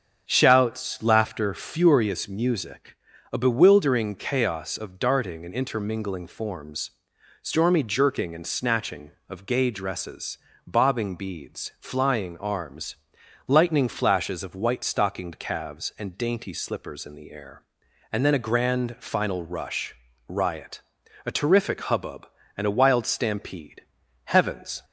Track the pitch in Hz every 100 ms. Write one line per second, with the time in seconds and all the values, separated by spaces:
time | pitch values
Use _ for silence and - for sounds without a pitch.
0 | _ _ - - 139 127 123 - - -
1 | 110 110 110 - 104 95 - 160 175 139
2 | 107 90 - 98 123 110 78 67 - _
3 | _ - _ 117 123 120 185 202 151 123
4 | 107 101 - 135 107 80 78 - 107 92
5 | 127 135 104 82 85 107 131 110 104 110
6 | 101 92 85 - 110 85 73 76 - _
7 | _ _ _ _ - 160 170 180 117 -
8 | 139 - 90 82 85 - 123 117 - 73
9 | 73 _ _ 92 98 123 127 101 95 92
10 | - 69 - - _ _ - 95 131 127
11 | 101 87 95 85 67 - - _ - 131
12 | 135 120 92 85 104 98 78 71 - -
13 | _ _ - - - 143 175 151 127 -
14 | 117 95 - 90 92 95 113 127 - -
15 | 101 - 87 82 - 87 80 73 - -
16 | 101 90 120 120 - - - 104 85 71
17 | 76 73 76 76 69 69 _ _ _ _
18 | _ 117 143 139 113 120 123 127 120 117
19 | - 107 104 92 82 87 71 - - -
20 | _ _ - 92 92 80 - - _ _
21 | _ - - - 147 196 - - - 110
22 | 87 69 - _ _ - 104 107 135 123
23 | 113 - 117 104 - 90 76 - _ _
24 | _ _ - 185 120 69 - - _